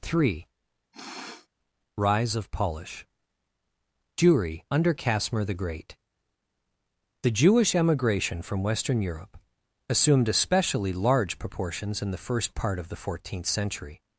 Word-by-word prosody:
Three, 130 - 0 1.5
RISE 105 +3 +1
OF 110 -4 -6
POLISH 85 -4 -6 1.1
JEWRY 100 - +3
UNDER 165 +4 +2
CASIMIR 110 -4 -1
THE 105 - -3
GREAT 85 -4 -8 1.3
The 125 - +3
Jewish 190 - +5
emigration 130 - +1
from 95 +2 -5
Western 110 +3 0
Europe 85 -5 -8 0.5
assumed 135 -6 +5
especially 110 - +2
large 110 +1 +1
proportions 100 +3 -6
in 100 - -4
the 95 - -5
first 120 +1 -3
part 95 - -3
of 85 -2 -9
the - - -8
fourteenth 90 -1 -8
century. 100 -6 -3
105 Hz, 115 wpm, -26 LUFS, 95-130 Hz, 1.5 s, Jewish